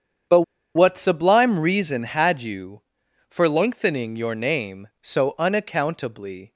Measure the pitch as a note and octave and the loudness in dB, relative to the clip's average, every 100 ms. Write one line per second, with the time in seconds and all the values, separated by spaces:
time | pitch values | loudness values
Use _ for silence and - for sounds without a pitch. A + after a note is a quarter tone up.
0 | _ _ _ F3 E3+ _ _ D#3+ F3+ F3+ | _ _ _ 4 4 _ _ 4 4 4
1 | - D#3+ F3 A3 B3 F#3 D#3+ G3 D#3+ B2+ | -2 2 4 4 4 2 0 0 -2 -6
2 | A#2 D#3 E3+ D3+ A2+ G2 F#2 G#2 _ _ | -4 0 0 0 -6 -8 -12 -16 _ _
3 | _ _ _ - E3 D3+ A3 A#3+ G#3 C#3 | _ _ _ 0 2 2 0 0 -4 -2
4 | A2+ A2+ A#2 A2 A#2+ D#3 G2+ F#2+ G2+ _ | -6 -6 -6 -4 -4 -4 -6 -14 -20 _
5 | - D#3 C3+ - E3+ G#3 G#3 D#3+ D3 E3 | -4 -2 -2 0 -2 -2 -2 -4 -4 -4
6 | B2+ A2 G2+ F#2 F#2+ | -10 -10 -14 -14 -16